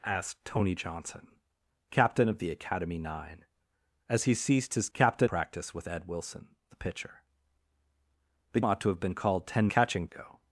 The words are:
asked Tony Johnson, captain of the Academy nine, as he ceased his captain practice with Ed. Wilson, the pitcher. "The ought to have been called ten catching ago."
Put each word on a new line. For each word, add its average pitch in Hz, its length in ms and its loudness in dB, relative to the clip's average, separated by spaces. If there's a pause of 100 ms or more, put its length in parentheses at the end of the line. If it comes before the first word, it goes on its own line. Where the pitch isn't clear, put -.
asked 98 420 -4
Tony 98 300 0
Johnson, - 520 -10 (600)
captain 123 380 4
of 107 120 -2
the 87 120 -2
Academy 85 460 -4
nine, 78 480 -10 (640)
as 117 140 2
he 127 100 4
ceased 131 420 0
his 110 160 -2
captain 120 380 4
practice - 500 -2
with 82 140 -8
Ed. 87 180 -6
Wilson, - 480 -8 (140)
the - 80 -20
pitcher. - 460 -8 (1300)
"The 117 120 2
ought 101 180 0
to 110 80 4
have 90 100 0
been 92 160 -2
called 95 320 0
ten 107 240 2
catching 98 400 2
ago." - 360 -16 (100)